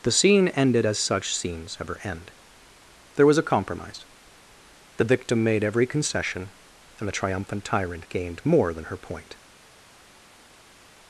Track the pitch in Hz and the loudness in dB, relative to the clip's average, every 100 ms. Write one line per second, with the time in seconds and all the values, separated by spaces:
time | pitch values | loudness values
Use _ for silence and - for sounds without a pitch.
0 | 123 - 190 202 180 - 135 120 107 104 | 2 4 6 6 4 4 4 4 2 0
1 | - 101 - - 92 82 82 - 82 87 | 0 -2 -2 -4 -6 -8 -12 -12 -10 -8
2 | 104 85 87 - - - - - - - | -8 -10 -14 -20 -20 -20 -20 -20 -20 -20
3 | - - 143 151 156 117 95 87 85 - | -8 4 6 6 2 0 0 -8 -10 -16
4 | - - - - - - - - - - | -20 -20 -20 -20 -20 -20 -20 -20 -20 -4
5 | 117 127 - 117 110 110 107 113 123 147 | 2 2 2 0 2 2 0 0 0 0
6 | 151 - - 92 92 - - - - - | -2 -4 -4 -6 -10 -16 -20 -20 -20 -10
7 | 101 - 98 95 98 101 - 104 90 87 | -8 -4 -4 -4 -6 -8 -4 -4 -2 -8
8 | - 98 87 85 147 165 90 80 - 92 | -8 -6 -6 -4 2 4 2 -4 -10 -12
9 | - 80 - - - - - - - - | -10 -12 -12 -20 -20 -20 -20 -20 -20 -20
10 | - - - - - - - - - - | -20 -20 -20 -20 -20 -20 -20 -20 -20 -20